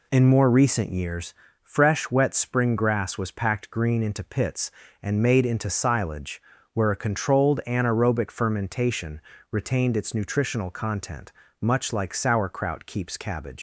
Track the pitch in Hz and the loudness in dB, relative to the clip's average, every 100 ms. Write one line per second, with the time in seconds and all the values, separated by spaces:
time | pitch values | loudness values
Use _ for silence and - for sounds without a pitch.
0 | _ 135 127 131 135 123 135 - 104 92 | _ 6 8 8 6 6 4 2 -2 -4
1 | 87 85 - _ _ _ _ - 147 156 | -4 -6 -10 _ _ _ _ 2 4 2
2 | - 127 131 - - 127 120 110 110 104 | 0 0 0 -2 -2 0 0 2 0 0
3 | 95 - 92 - 113 107 - 113 117 117 | -2 -6 -8 -2 -2 -2 -6 -2 0 0
4 | 110 101 95 - 98 - - - - _ | -2 -4 -6 -4 -4 -4 -10 -12 -20 _
5 | 101 104 117 131 123 113 101 - 127 117 | -2 0 4 4 2 -2 -4 -2 0 0
6 | 87 76 71 - _ _ _ - 107 101 | -2 -6 -10 -14 _ _ _ 0 0 0
7 | 107 101 - 139 143 143 - 123 120 113 | -4 -4 2 2 4 0 -2 0 2 2
8 | 120 120 104 - 113 107 98 - 123 - | 2 2 -4 -2 0 0 -4 -2 -2 -2
9 | 80 78 - - _ 107 - 127 127 110 | -8 -12 -16 -20 _ -6 -2 0 2 0
10 | - 110 98 - 131 120 92 - 110 104 | -2 -4 -2 -2 -2 -4 -6 -6 -4 -4
11 | - 71 - _ _ _ 107 127 - 110 | -6 -12 -14 _ _ _ -2 0 -2 -4
12 | 92 - 131 117 95 - 90 76 - 104 | -4 -4 0 0 0 -4 -6 -6 -8 -8
13 | 85 - - 82 73 64 | -8 -8 -8 -8 -8 -14